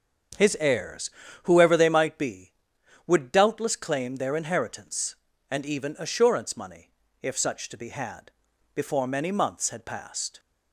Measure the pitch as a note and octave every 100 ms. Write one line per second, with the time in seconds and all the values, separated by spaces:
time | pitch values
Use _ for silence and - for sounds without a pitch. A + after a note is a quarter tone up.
0 | _ _ _ - G3+ - D3+ A2+ E2 D#2
1 | - - - - - F3 E3+ E3 D#3+ D#3
2 | D#3+ - C#3 F#2 F#2 _ _ _ _ _
3 | - E3+ B2+ G3 G#3 A3 A3 - - C#3+
4 | B2 C3 C3 D3+ D#3 F3 A2 - - -
5 | - - _ _ _ C#3 C#3+ D3 C#3+ D3+
6 | E3 - A#3+ E3+ G#2+ - F#2 E2+ _ _
7 | _ _ C3+ - C#3+ - - G#2+ A#2 C#3+
8 | A#2 F2 - _ _ _ _ - C#3 C#3+
9 | B2+ C#3 E3 G3+ C3+ F2 - A#2 - A2+
10 | - - - - _ _ _